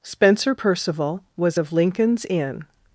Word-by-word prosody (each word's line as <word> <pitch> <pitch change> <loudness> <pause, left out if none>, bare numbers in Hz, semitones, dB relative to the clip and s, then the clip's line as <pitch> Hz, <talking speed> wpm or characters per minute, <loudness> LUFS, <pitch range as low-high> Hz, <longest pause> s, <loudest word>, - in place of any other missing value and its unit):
Spencer 210 +7 +3
Perceval 175 - -2
was 175 -1 0
of 165 -1 -1
Lincoln's 190 +8 +1
Inn. 155 -4 -4
175 Hz, 120 wpm, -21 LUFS, 165-200 Hz, -, Spencer